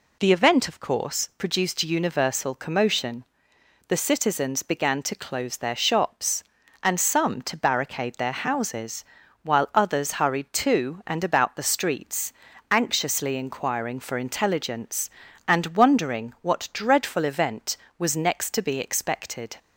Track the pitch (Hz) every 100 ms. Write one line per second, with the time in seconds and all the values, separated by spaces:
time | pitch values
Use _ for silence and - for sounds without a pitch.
0 | _ _ 196 180 262 320 - - - 120
1 | 147 - - _ 185 185 185 - 160 165
2 | 175 151 131 - 139 131 - 175 214 -
3 | 120 120 - _ _ _ _ _ _ 180
4 | - 285 - - 135 135 - 160 147 135
5 | - - - 131 123 - 120 117 - 226
6 | - _ - - - _ _ _ 190 180
7 | - 302 285 127 - 165 143 127 135 -
8 | 123 - 123 135 - 285 233 113 113 -
9 | - - - _ 156 147 139 214 202 143
10 | 143 - 147 135 143 - 277 208 127 175
11 | - 165 185 143 123 - - - 180 135
12 | - - - _ - - _ 214 240 -
13 | 147 - 139 135 131 - 139 120 117 127
14 | - 123 127 - 208 170 - 117 - -
15 | - - - - - 170 165 170 254 269
16 | 151 117 117 - 175 - - - 214 277
17 | - - 151 139 147 110 - - - _
18 | 175 151 170 - - - 185 135 - -
19 | - - - - 117 - _